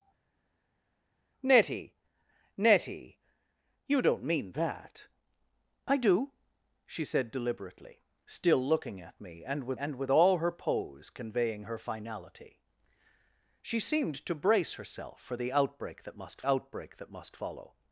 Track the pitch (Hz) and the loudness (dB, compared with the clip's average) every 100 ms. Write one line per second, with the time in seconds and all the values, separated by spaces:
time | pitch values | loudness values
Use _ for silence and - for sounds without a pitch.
0 | _ _ _ _ _ _ _ _ _ _ | _ _ _ _ _ _ _ _ _ _
1 | _ _ _ _ 262 254 - 110 78 _ | _ _ _ _ 6 6 6 -4 -6 _
2 | _ _ _ _ _ - 220 196 - 82 | _ _ _ _ _ 2 6 6 4 -10
3 | 64 _ _ _ _ _ _ _ - 277 | -12 _ _ _ _ _ _ _ -2 2
4 | 170 107 127 165 98 131 160 - - - | 4 2 0 -2 -2 -4 -4 -4 -12 -18
5 | - _ _ _ _ _ _ _ - 269 | -18 _ _ _ _ _ _ _ -2 2
6 | 233 185 277 _ _ _ _ _ - - | 4 2 0 _ _ _ _ _ -12 -4
7 | 151 147 120 131 120 117 92 - - - | 0 0 0 -4 -4 -4 -10 -14 -20 -20
8 | _ _ - - 175 139 131 156 131 95 | _ _ -6 0 4 4 4 0 0 -10
9 | 85 _ 98 85 - 143 123 123 143 127 | -14 _ -14 -12 -6 -6 -4 -6 -6 -6
10 | 131 143 185 175 170 - - 120 82 69 | 2 6 6 4 -2 -4 -2 -2 -2 -10
11 | - - 113 113 120 107 104 113 - 110 | -12 -10 -4 -2 -2 -4 -8 -8 -6 -8
12 | 110 107 85 - - _ _ _ _ _ | -8 -10 -12 -18 -20 _ _ _ _ _
13 | _ _ _ _ _ _ - 233 - 302 | _ _ _ _ _ _ -4 4 4 4
14 | 208 139 - 151 185 220 165 - 101 - | 2 -4 -6 0 4 4 2 -2 -4 -6
15 | 71 - - 120 123 139 139 _ 98 82 | -8 -12 -8 -6 0 2 0 _ -10 -8
16 | - 101 95 - 135 135 - 101 80 - | -14 -12 -12 -4 0 0 -2 -12 -12 -14
17 | 95 95 - - 98 73 - _ _ | -14 -14 -16 -10 -10 -8 -16 _ _